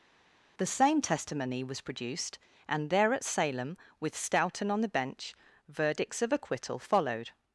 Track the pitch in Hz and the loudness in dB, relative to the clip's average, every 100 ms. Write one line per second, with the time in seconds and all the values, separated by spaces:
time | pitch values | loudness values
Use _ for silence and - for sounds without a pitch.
0 | _ _ _ _ _ - 185 - 269 311 | _ _ _ _ _ -4 -2 4 4 6
1 | - 156 - 147 127 127 131 135 - 127 | 2 0 0 -4 -2 -4 -6 -8 -8 -8
2 | 120 151 - - _ _ - 156 151 185 | -6 -6 -8 -10 _ _ -4 -2 2 4
3 | 214 262 - - 156 127 131 180 - _ | 4 2 -2 0 0 0 -4 -8 -16 _
4 | 156 - - 180 175 - 202 208 220 139 | -6 -4 0 2 2 0 -2 0 0 0
5 | 131 139 - - - _ - 147 151 151 | -2 -6 -14 -16 -20 _ -12 0 0 0
6 | - - 233 285 - 127 - 123 - 202 | -4 -2 -2 -2 -2 -6 -4 -8 2 2
7 | 143 113 117 _ _ | 4 -2 -6 _ _